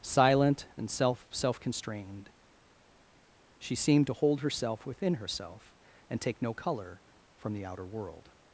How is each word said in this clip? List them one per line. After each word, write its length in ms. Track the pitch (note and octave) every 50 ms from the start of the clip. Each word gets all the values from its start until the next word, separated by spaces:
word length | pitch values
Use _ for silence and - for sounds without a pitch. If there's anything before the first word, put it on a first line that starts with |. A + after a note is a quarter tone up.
Silent 640 | - - - C#3 B2+ C3 C3+ C#3 C#3+ C#3+ C#3 - - - -
and 120 | - A2 G#2+
self 380 | - - C#3 B2 B2 - - _
self 300 | - - - C3 A#2+ -
constrained, 680 | - B2+ A#2 - - - G#2+ G#2 G2+ F#2+ G2+ G2 G2 - _ _ _ _ _ _ _ _ _ _ _ _ _ _ _ _ _ _ _ _ _ _ _ _ _ _
she 160 | - - B2
seemed 320 | - - - D3 D3 C#3+
to 60 | C3+
hold 280 | B2 - D#3 D3 D3 C#3
herself 460 | D3 C#3+ - - C3 A#2 A2+ - -
within 280 | C#3 B2 - G3 F#3 F3
herself, 600 | A#2+ G#2+ F2 - - F#2+ E2 F2+ A2 - - _ _ _ - - - _ _
and 120 | A#2 A2
take 200 | - C3 A2+ -
no 140 | A#2+ A#2
color 500 | A2+ - - F3+ D#3 A2 F#2 F2+ F#2 F#2 _ _ _ _ _ _ _
from 180 | _ - A2 G#2+
the 100 | G2+ F#2+
outer 220 | F#2 F#2 F#2 F#2
world. 440 | F#2 G#2+ A2 G#2 F2 D#2 D#2+ - - _ _ _ _